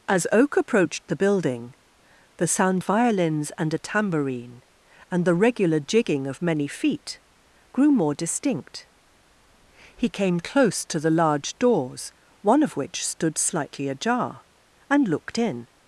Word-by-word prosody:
As 190 -4 +2
Oak 250 - +4
approached 215 - +1
the - - -3
building 145 -11 -1 0.6
the 175 - 0
sound 185 +1 +2
violins 180 -7 +1
and 160 -2 -3
a 160 - -1
tambourine, 135 - -3 0.5
and 175 0 0
the 180 - +5
regular 195 -5 +3
jigging 150 -4 0
of 135 +2 -8
many 160 -4 0
feet, 290 - -4 0.5
grew 285 +3 +4
more 150 - +2
distinct. 170 - -4 1.1
He 240 - -1
came 185 -3 -1
close 245 -1 +1
to 165 - -4
the 160 +1 +1
large 155 -3 +1
doors, 220 - 0 0.3
one 235 +9 +5
of - - -3
which - - -4
stood 160 -4 -2
slightly 140 -1 -1
ajar, 225 - -2 0.5
and 280 -2 +4
looked - - -4
in. 195 - -3
175 Hz, 140 wpm, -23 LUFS, 150-225 Hz, 1.1 s, the